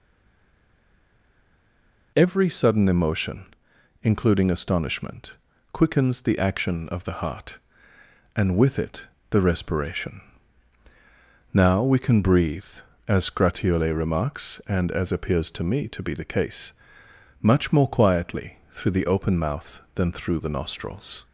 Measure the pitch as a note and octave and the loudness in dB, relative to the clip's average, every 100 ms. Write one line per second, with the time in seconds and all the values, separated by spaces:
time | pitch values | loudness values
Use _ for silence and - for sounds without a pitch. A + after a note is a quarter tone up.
0 | _ _ _ _ _ _ _ _ _ _ | _ _ _ _ _ _ _ _ _ _
1 | _ _ _ _ _ _ _ _ _ _ | _ _ _ _ _ _ _ _ _ _
2 | _ - F3+ F#3+ F#3+ - A#2+ A2 G2 F2+ | _ 2 4 4 0 2 2 4 4 4
3 | D#2+ D#2 - - - _ _ _ _ _ | 2 -2 -6 -10 -16 _ _ _ _ _
4 | A#2+ G#2 A#2 G2 F#2+ E2+ - F2+ C#2+ - | 0 2 2 4 2 0 0 -2 -2 -6
5 | - - - - _ _ _ - D#3+ D3 | -10 -14 -20 -20 _ _ _ 0 2 2
6 | C3 A#2+ - - F#2+ - - E2+ E2 F2+ | 0 0 -2 0 0 -2 -4 -4 -6 -8
7 | F#2 F2+ E2 - - - _ _ - - | -8 -8 -8 -8 -14 -18 _ _ -20 -20
8 | - _ _ - G2 F2+ C3+ - - - | -20 _ _ -2 0 4 2 2 -8 -10
9 | - _ _ G#2+ F2+ E2 - D#2+ C#2+ - | -18 _ _ 2 2 0 -4 -4 -4 -8
10 | - - - _ _ _ _ _ - _ | -10 -14 -20 _ _ _ _ _ -20 _
11 | _ _ _ _ _ G2+ F#2 F#2 C3 C3 | _ _ _ _ _ 4 4 4 2 2
12 | - A2+ F#2+ F2+ E2 E2 - - - _ | 4 4 6 4 4 -4 -12 -20 -20 _
13 | - G2 - - F#2 - F#2+ E2+ D#2+ D#2+ | 0 0 0 0 0 2 0 2 0 0
14 | D#2+ D#2+ B2 - - - - F#2+ F2 - | 0 0 -2 -4 -6 -6 -4 -2 0 -2
15 | F2+ F2 - F2 D#2+ - E2+ C3+ - - | -2 -4 0 0 0 -4 -2 -2 -4 -8
16 | F2+ D2+ D#2+ - D2 - - _ _ - | -8 -8 -4 -4 -2 -4 -6 _ _ -20
17 | - - _ _ G#2+ C3+ - D3+ C3 - | -20 -20 _ _ 2 2 2 2 2 2
18 | G#2 F2 F2 - - - _ - G#2 F#2 | 2 2 -2 -8 -10 -20 _ -4 -2 0
19 | D2+ F#2+ - F2 D#2 D2 - - _ - | 0 0 0 0 0 -4 -10 -20 _ -2
20 | F2 - - E2 D#2 C#2 D2 - G#2+ F#2+ | -2 -2 -4 -2 -2 -6 -6 -8 -10 -10
21 | - - - | -8 -8 -8